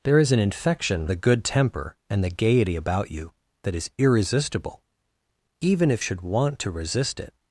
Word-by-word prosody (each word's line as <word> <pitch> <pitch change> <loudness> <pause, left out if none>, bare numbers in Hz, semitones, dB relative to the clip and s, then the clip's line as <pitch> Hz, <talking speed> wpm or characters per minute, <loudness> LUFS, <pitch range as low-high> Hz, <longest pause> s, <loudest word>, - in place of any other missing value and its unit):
There 145 +2 +6
is 150 -3 +4
an 125 - +5
infection 100 - -1
the 95 - -1
good 115 +5 +2
temper 135 -4 0 0.2
and 100 -2 0
the 90 - -2
gaiety 110 -1 +2
about 90 +2 -3
you 80 +1 -11 0.3
that 95 -4 -4
is 85 - -6
irresistible, 130 +1 +1 0.8
even 175 -2 +3
if 120 -5 0
should 90 -2 -4
want 135 +10 -1
to 100 - -3
resist 85 +11 -3
it. - - -12
110 Hz, 175 wpm, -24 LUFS, 90-135 Hz, 0.8 s, There